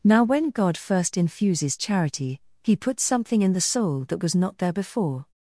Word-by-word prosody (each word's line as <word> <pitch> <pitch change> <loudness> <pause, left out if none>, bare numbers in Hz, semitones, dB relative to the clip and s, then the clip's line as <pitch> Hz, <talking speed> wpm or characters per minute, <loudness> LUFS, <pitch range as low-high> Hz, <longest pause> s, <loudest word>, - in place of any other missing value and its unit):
Now 220 +2 +7
when 285 +6 +2
God 190 - 0
first 185 -4 -1
infuses 170 -4 0
charity, 145 -9 -2 0.2
He 220 -3 +4
puts 260 +6 -2
something 235 -4 +2
in 190 -1 +3
the 185 - -1
soul 165 - +1
that 180 - -5
was 170 - +1
not 185 +1 0
there 180 -1 -1
before. 185 - -4
185 Hz, 185 wpm, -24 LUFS, 165-220 Hz, 0.2 s, Now